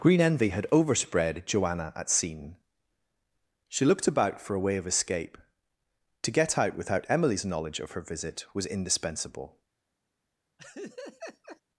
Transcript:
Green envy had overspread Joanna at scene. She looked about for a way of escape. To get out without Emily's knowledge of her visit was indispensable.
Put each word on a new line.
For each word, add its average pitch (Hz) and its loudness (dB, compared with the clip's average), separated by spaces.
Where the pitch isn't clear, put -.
Green 175 8
envy 151 4
had 95 -2
overspread 92 2
Joanna 87 0
at - -6
scene. 80 -2
She - 0
looked 190 4
about 131 2
for - -4
a 95 0
way 98 2
of 90 -6
escape. 87 -2
To - -2
get 156 2
out 107 2
without 95 -2
Emily's 127 2
knowledge 80 -4
of - -10
her 92 -6
visit 82 -10
was 98 -4
indispensable. 85 -6